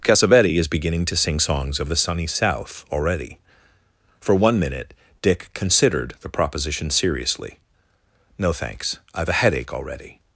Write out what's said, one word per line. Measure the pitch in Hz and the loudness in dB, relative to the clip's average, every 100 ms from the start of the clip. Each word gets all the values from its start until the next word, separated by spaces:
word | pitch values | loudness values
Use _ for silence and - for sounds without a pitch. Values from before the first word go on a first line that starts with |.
Cassavetti | - 107 101 123 98 82 | 4 4 6 6 6 2
is | 80 | 0
beginning | 80 80 85 | 0 -2 -2
to | 87 | -2
sing | - - 76 | -2 -2 0
songs | - 71 69 69 | 0 -2 -4 -6
of | 76 | -4
the | |
Sunny | 78 - 85 | -2 -2 -4
South | 82 - 107 65 - - - | -4 -2 -2 -2 -8 -16 -6
already." | 73 78 87 62 - _ _ _ _ _ _ _ _ | -2 0 -2 -6 -16 _ _ _ _ _ _ _ _
For | - | 2
one | 95 110 117 | 6 6 4
minute | 73 65 - - _ _ | 0 -4 -12 -18 _ _
Dick | 95 90 - | 0 0 -4
considered | - 98 - 139 73 62 - | -6 2 4 4 2 -6 -12
the | - | -10
proposition | - 76 76 71 71 78 | -2 -2 -2 -6 -4 -2
seriously. | - 92 67 - - - - _ _ _ _ _ _ _ - | 0 0 -2 -4 -6 -8 -16 _ _ _ _ _ _ _ -2
"No, | 92 | -2
thanks, | - 58 50 - - _ | -2 -6 -8 -8 -10 _
I've | - 85 | -6 -2
a | - | 2
headache | 117 69 62 | 2 0 -6
already." | 65 67 67 - - _ | -10 -8 -12 -14 -20 _